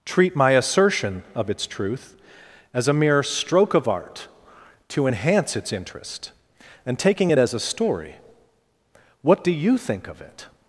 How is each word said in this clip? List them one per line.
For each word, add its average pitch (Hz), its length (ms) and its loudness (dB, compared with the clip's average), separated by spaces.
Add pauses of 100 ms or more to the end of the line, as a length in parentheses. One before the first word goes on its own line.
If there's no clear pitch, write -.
Treat 180 300 2
my 135 160 4
assertion 131 720 2 (120)
of 107 140 -4
its - 180 -6
truth - 480 -8 (580)
as 123 140 -2
a 143 60 2
mere 147 300 2
stroke - 500 0
of - 140 2
art - 400 -6 (640)
to 139 180 -2
enhance 135 500 0
its - 180 -6
interest. - 580 -12 (540)
And 123 120 -4
taking 190 340 2
it 147 80 6
as 120 180 4
a 113 40 -4
story, 101 580 -4 (1040)
what 165 200 4
do 175 80 2
you 180 260 0
think 101 300 -6
of 85 140 -18
it?" - 260 -20 (220)